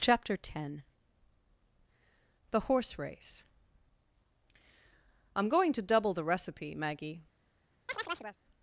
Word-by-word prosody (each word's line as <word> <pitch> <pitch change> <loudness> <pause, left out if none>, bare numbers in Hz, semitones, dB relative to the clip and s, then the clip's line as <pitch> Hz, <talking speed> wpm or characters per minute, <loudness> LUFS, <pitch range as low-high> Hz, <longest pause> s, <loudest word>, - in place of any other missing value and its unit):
CHAPTER 235 -4 +5
ten 150 -5 -8 1.7
The 220 - +3
Horse 255 +2 +2
Race - - -8 1.9
"I'm 195 +1 +3
going 335 - +6
to 230 -4 -2
double 215 -1 +4
the 170 - -2
recipe, 175 -2 -2
Maggie." 155 +1 -5
190 Hz, 85 wpm, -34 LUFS, 155-225 Hz, 1.9 s, going